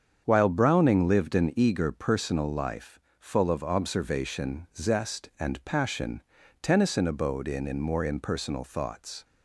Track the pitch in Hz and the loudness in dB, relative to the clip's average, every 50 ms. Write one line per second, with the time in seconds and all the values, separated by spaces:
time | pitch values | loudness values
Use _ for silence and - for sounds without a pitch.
0 | _ _ _ _ _ - 110 107 104 101 87 87 117 135 165 180 165 135 104 92 | _ _ _ _ _ 4 6 6 6 4 4 4 4 6 6 6 6 6 6 6
1 | 90 85 101 101 82 78 - 92 87 78 - - 123 120 98 - 82 76 71 _ | 6 4 4 2 2 2 2 2 2 2 2 2 2 2 2 0 -2 -2 -4 _
2 | - - 82 - - - 92 78 73 76 73 73 69 64 57 55 - - - _ | -2 0 0 0 0 -2 -2 0 0 -2 -2 -4 -4 -4 -6 -10 -14 -18 -20 _
3 | _ _ _ _ _ - - 110 95 87 85 73 71 78 87 98 92 - - 98 | _ _ _ _ _ -2 0 0 2 2 0 -2 -2 -2 -2 -2 -2 -2 -4 -4
4 | 73 65 73 69 67 - - - 73 67 69 76 87 _ _ - 80 107 113 104 | -2 -2 -2 -2 -2 -4 -6 -6 -6 -6 -6 -8 -12 _ _ -6 -2 0 0 0
5 | 110 - - - - - _ _ 80 71 67 65 _ - - 151 139 113 - - | -2 -6 -10 -12 -14 -20 _ _ -4 -4 -4 -6 _ -4 -2 -2 -2 -2 -4 -6
6 | - 58 58 60 _ _ _ _ _ _ _ _ - - 170 202 202 - - 107 | -6 -6 -8 -10 _ _ _ _ _ _ _ _ 0 2 2 2 2 2 0 0
7 | 92 85 76 - 82 71 67 67 67 71 71 67 69 69 67 69 76 80 80 82 | 0 0 -2 -2 -2 -4 -4 -4 -6 -6 -4 -4 -4 -4 -4 -4 -2 -2 -2 -2
8 | 80 73 73 69 - - 87 69 - - 73 64 64 - - 80 69 58 55 - | -2 -2 -4 -4 -4 -4 -6 -6 -4 -6 -6 -8 -8 -8 -6 -6 -6 -6 -8 -12
9 | _ - - - - _ _ _ | _ -16 -16 -16 -18 _ _ _